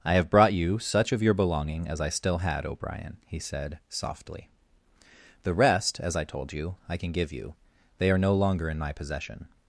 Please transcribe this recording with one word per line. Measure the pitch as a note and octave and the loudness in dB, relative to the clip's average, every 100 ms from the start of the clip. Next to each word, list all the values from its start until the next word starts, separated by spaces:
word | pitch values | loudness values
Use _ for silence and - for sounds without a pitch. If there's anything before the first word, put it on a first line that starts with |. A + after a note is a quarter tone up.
"I | E2 | 4
have | F2+ E2 | 2 6
brought | G#2 G#2+ | 8 8
you | F2 E2+ G#2+ | 6 0 -2
such | - G#2 A2+ | 0 0 0
of | A#2 | 2
your | A2 | 2
belonging | G2 F#2 D#2 D2+ D#2+ D#2 | 4 2 0 -4 -6 -6
as | D#2 | -4
I | D#2 | -4
still | - F#2+ E2+ | -2 -2 -2
had, | F2+ C#2+ | -2 -4
O'Brien," | C#2+ - - - - - _ | -6 -8 -10 -10 -12 -16 _
he | E2+ | -10
said, | - D2 D2 D#2 _ | -8 -8 -8 -10 _
softly. | - - - - D#2 - _ _ _ _ _ - - - _ | -8 -8 -10 -14 -16 -18 _ _ _ _ _ -20 -20 -20 _
"The | F#2+ | -2
rest, | E2+ C3 F#2+ - - | 4 4 4 0 -4
as | F2 | -4
I | E2 | -4
told | D2+ C#2 C#2 | -4 -8 -8
you, | D2+ E2 F2+ - | -6 -6 -8 -10
I | F2 | -6
can | F2 | -4
give | E2 E2 | -2 -2
you. | C2 G1+ - _ _ _ _ | -4 -12 -16 _ _ _ _
They | F#2 | 2
are | F#2+ | 4
no | F#2+ | 4
longer | G2 G2 F#2 D#2+ | 4 2 0 -2
in | D#2 | -2
my | D2 | -4
possession." | D2 C#2+ C#2 - A1 - _ | -6 -6 -6 -8 -14 -16 _